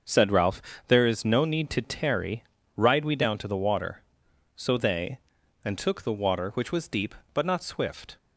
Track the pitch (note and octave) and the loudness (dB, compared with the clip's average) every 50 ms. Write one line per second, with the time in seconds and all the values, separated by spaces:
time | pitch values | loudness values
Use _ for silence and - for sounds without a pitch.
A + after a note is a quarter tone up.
0 | _ - - B2+ G#2+ G2 G2+ F#2 F2 F#2 - - - - - - _ - B2 B2 | _ 2 4 4 4 6 4 4 4 4 0 -4 -14 -18 -20 -18 _ 4 6 6
1 | B2 A#2 A2+ - - A2 A2+ B2+ D#3 D#3+ D#3 D#3+ D#3 D3+ - C3 A2+ - - - | 6 4 2 0 0 2 2 2 2 2 -2 -2 -4 -2 -4 -4 -4 -4 -8 -4
2 | - D3 B2 F#2 F2 F#2 G#2+ A#2 _ _ _ _ _ _ _ - G#2+ A#2+ C3+ D3+ | -2 0 0 0 -2 -4 -8 -8 _ _ _ _ _ _ _ 4 4 4 4 4
3 | D3+ D3+ D3+ C3 B2 A2+ G#2+ G#2 - G2+ G2+ F#2+ G2 G#2 G#2 F#2 F2+ F2 - - | 0 -2 -2 0 0 0 0 -4 -4 -4 -4 -2 0 0 0 0 -2 -6 -8 -12
4 | _ _ _ _ _ _ _ _ _ _ _ - - - B2+ B2 - G#2+ F#2+ E2+ | _ _ _ _ _ _ _ _ _ _ _ -6 -2 -2 0 2 2 0 0 0
5 | F2 A#2+ C3 - _ _ _ _ _ _ _ _ _ A2 G2+ - - - F#3+ - | -4 -6 -8 -12 _ _ _ _ _ _ _ _ _ -6 -6 -2 -4 -4 -4 -4
6 | - A#2+ A2 G2+ G2+ G2 F#2 F2 F2+ G2 G2 B2 A#2+ - - E3+ D#3+ - - G#2+ | -4 -6 -4 0 0 0 0 0 -2 -4 -4 -4 -4 -4 -4 -6 -6 -4 -4 -4
7 | G2 G#2+ - - _ _ _ - D3 F3+ F#3 E3+ - - - - C3 E2+ - - | -4 -4 -8 -16 _ _ _ -4 -2 -2 -4 -4 -6 -10 -4 -4 -4 -4 -4 -12
8 | - - - _ _ _ _ | -18 -20 -20 _ _ _ _